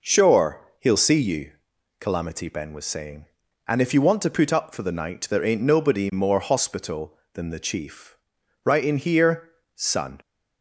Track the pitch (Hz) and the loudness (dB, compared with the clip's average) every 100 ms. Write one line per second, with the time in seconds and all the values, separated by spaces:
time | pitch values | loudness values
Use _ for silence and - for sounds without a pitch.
0 | - - 190 113 78 - _ _ 131 101 | 2 4 6 6 4 -4 _ _ 2 2
1 | - 151 110 78 69 _ _ _ _ _ | 4 2 2 -4 -6 _ _ _ _ _
2 | - 90 85 - 85 76 76 76 - 80 | -4 -4 -6 -8 -10 -8 -10 -12 -10 -10
3 | 73 73 76 _ _ _ - 120 127 143 | -10 -16 -20 _ _ _ -4 0 2 4
4 | 151 214 156 - 147 160 - - 92 85 | 4 2 -2 0 0 0 -4 -8 -6 -6
5 | 80 98 - 104 107 113 127 160 151 101 | -8 -10 -4 -2 0 0 2 2 2 0
6 | 98 95 98 98 - 131 - 95 - 78 | -2 -2 2 0 2 0 0 -6 -8 -8
7 | 78 _ _ - 85 80 - 95 73 - | -10 _ _ -10 -8 -8 -6 -8 -8 -16
8 | - _ _ _ _ _ 131 151 151 143 | -20 _ _ _ _ _ 0 0 0 -2
9 | 175 160 165 165 - _ _ - - 95 | 0 4 4 2 -8 _ _ -8 -4 -4
10 | 67 71 _ _ _ _ | -6 -14 _ _ _ _